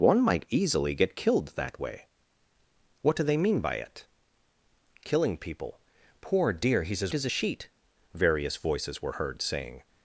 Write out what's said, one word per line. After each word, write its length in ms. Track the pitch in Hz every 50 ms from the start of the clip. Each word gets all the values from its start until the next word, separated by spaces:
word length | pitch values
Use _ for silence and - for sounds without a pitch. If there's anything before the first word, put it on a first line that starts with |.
"One 220 | 82 110 180 240 262
might 240 | - 92 80 - _
easily 460 | - 151 196 160 - 78 71 73 73
get 200 | 71 92 - -
killed 340 | - - 220 254 165 80 71
that 300 | - - 67 64 - -
way! 280 | 69 62 107 - - _ _ _ _ _ _ _ _ _ _ _ _ _ _ _ _ _ _ _ -
What 120 | 143 156
do 60 | -
they 160 | 151 147 147
mean 220 | 151 175 214 214 131
by 160 | 78 69 62
it? 300 | 55 57 - _ - - _ _ _ _ _ _ _ _ _ _ _ _ _ _ _ _ _ _ - -
Killing 320 | - 147 160 165 117 87
people! 420 | - - 82 76 - 69 58 - _ _ _ _ _ _ _ _ _
Poor 300 | - - 190 190 175 120 92
dear, 280 | 85 - 127 127 98
he's 220 | 82 87 101 - 101
as 100 | 90 160
as 100 | 147 135
a 60 |
sheet!", 400 | 127 - - - 190 139 - - - _ _ _ _ _ _ _ _ -
various 420 | 85 92 85 78 76 71 71 -
voices 460 | - - 80 76 73 - - 71 -
were 180 | - 69 - -
heard 220 | 80 69 65 -
saying. 400 | - - 82 73 65 60 62 69 - _ _ _